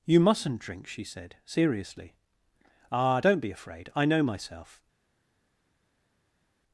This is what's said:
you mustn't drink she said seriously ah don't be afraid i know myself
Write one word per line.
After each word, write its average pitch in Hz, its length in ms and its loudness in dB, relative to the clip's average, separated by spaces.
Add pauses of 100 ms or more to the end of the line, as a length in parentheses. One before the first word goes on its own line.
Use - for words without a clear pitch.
you 165 140 6
mustn't 170 400 2
drink 92 280 -12
she - 160 -12
said 92 320 -14 (100)
seriously 104 680 -2 (760)
ah 127 300 2
don't 185 200 4
be 113 100 -6
afraid 85 440 -16
i 147 100 0
know 156 180 4
myself 95 600 -6 (1900)